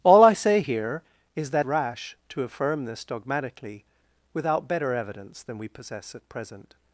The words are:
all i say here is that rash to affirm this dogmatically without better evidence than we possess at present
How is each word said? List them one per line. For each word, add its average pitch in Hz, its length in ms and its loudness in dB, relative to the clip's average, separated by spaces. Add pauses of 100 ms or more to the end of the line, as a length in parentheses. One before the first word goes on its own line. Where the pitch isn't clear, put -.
all 196 200 10
i 226 100 10
say 208 280 2
here 120 420 -4 (340)
is 151 140 -6
that 147 160 0
rash 135 540 -4 (120)
to - 140 -6
affirm 143 420 -2
this 110 180 -10
dogmatically 120 800 -8 (480)
without 156 340 -2
better 151 260 -2
evidence 104 480 -8
than 113 160 -12
we 110 100 -10
possess - 480 -14
at - 140 -20
present 104 460 -14 (180)